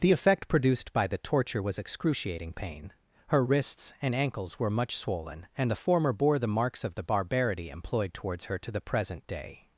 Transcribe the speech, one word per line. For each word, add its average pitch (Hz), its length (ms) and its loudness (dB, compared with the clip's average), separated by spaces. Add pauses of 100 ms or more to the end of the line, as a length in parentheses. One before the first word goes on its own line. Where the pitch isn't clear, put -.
The 180 100 6
effect 190 360 4
produced 131 460 2
by 107 120 4
the 95 140 -4
torture 127 420 0
was 101 180 -2
excruciating 90 760 -2
pain; 80 400 -10 (340)
her 139 160 4
wrists 135 480 0 (100)
and 127 140 0
ankles 123 420 -4
were 117 120 0
much 113 260 0
swollen, 82 520 -6 (100)
and 127 120 0
the 107 60 2
former 160 380 2
bore 143 260 4
the 117 80 0
marks 113 380 0
of 92 100 -4
the 101 80 -6
barbarity 98 680 0
employed 95 440 -2
towards 90 320 -6
her 98 140 -4
to - 120 -8
the 101 80 -4
present 95 480 -4
day. - 400 -10 (100)